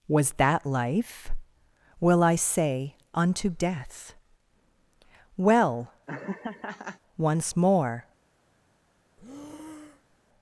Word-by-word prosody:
'Was 150 Hz, -2 st, +2 dB
THAT 140 Hz, +2 st, +2 dB
life?' 135 Hz, -, -3 dB, 0.7 s
will 175 Hz, 0 st, +5 dB
I 170 Hz, 0 st, +5 dB
say 145 Hz, -5 st, 0 dB, 0.2 s
unto 180 Hz, +5 st, +1 dB
death. 175 Hz, -6 st, -6 dB, 1.2 s
'Well! 190 Hz, -, +3 dB, 1.3 s
Once 160 Hz, 0 st, 0 dB
more! 175 Hz, -10 st, +2 dB
165 Hz, 65 wpm, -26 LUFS, 135-175 Hz, 1.3 s, will